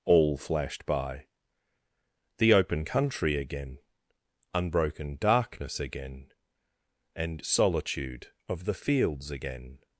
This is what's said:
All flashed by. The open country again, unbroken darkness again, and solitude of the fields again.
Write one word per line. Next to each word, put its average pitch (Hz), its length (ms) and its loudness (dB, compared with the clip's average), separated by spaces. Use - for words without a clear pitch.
All 78 320 6
flashed 76 480 -4
by. 67 400 -2
The 110 140 8
open 85 320 4
country 107 520 0
again, 69 440 -6
unbroken 78 680 0
darkness 107 600 -2
again, 67 520 -10
and 82 300 -6
solitude 73 840 0
of 90 180 -4
the 98 80 -2
fields 82 560 0
again. 64 480 -8